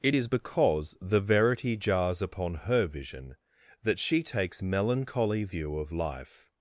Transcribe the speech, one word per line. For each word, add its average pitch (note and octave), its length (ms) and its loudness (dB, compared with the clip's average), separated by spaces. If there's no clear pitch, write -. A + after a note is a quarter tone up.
It C#3 140 2
is B2 160 2
because A2 720 0
the G2 180 2
verity A2 560 2
jars F#2 460 2
upon F2+ 320 -2
her A#2+ 160 4
vision C#2 500 -10
that G#2 160 2
she E3 240 0
takes G2 400 -4
melancholy A2 840 0
view D#2 360 -4
of D2+ 120 -6
life. D2+ 680 -6